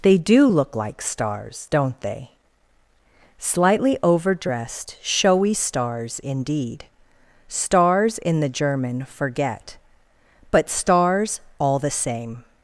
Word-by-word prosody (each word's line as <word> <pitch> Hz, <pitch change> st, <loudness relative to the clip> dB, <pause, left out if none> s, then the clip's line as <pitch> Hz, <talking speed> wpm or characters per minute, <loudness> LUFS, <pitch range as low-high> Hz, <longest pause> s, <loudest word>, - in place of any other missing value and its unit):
They 195 Hz, -1 st, +7 dB
do 225 Hz, -, +6 dB
look 145 Hz, -, +1 dB
like 105 Hz, -1 st, -6 dB
stars, 105 Hz, +2 st, -6 dB
don't 135 Hz, -5 st, 0 dB
they? -, -, -9 dB, 1.1 s
Slightly 215 Hz, +10 st, +2 dB
overdressed, 170 Hz, -, -1 dB
showy 195 Hz, -, +3 dB
stars, 120 Hz, -, -3 dB
indeed; 135 Hz, -2 st, -5 dB, 0.6 s
stars 190 Hz, +5 st, +3 dB
in 165 Hz, -2 st, -1 dB
the 145 Hz, -, 0 dB
German 130 Hz, -2 st, -3 dB
forget; 135 Hz, -3 st, -5 dB, 0.7 s
but -, -, +3 dB
stars, 185 Hz, +4 st, +2 dB, 0.2 s
all 140 Hz, -1 st, +1 dB
the 145 Hz, 0 st, -3 dB
same. 120 Hz, -3 st, -4 dB
145 Hz, 105 wpm, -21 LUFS, 125-185 Hz, 1.1 s, They